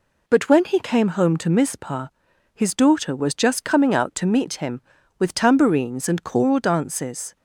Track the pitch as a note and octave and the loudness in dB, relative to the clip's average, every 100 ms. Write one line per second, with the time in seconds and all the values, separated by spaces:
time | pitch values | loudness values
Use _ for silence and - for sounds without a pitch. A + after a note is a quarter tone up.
0 | _ _ _ A#3 - D4+ F4+ F#4+ - A#3+ | _ _ _ 0 4 2 4 -2 0 0
1 | G#3 F3+ E3+ D#3+ F3 F#3 C4+ - - C3+ | 0 2 0 0 0 0 0 -4 -10 -10
2 | C3 _ _ _ _ _ G#3+ - C4+ D#4 | -10 _ _ _ _ _ -4 2 2 2
3 | - C3+ C#3+ - A3+ B3 - D4 C#4 D3+ | -2 -4 -4 0 -2 -2 0 2 2 2
4 | - - F3+ A#3 - - C#3 B2 _ _ | -2 -2 0 0 -2 -8 -8 -8 _ _
5 | _ _ F#3 - A#3 C4+ C4+ D3 A#2+ B2+ | _ _ -4 0 2 4 4 2 0 -6
6 | - E3+ - A#2+ C4 C4+ F#3+ E3+ C#3 - | -4 -4 -2 0 2 0 0 -2 -2 -8
7 | C3 B2 - _ | -8 -10 -14 _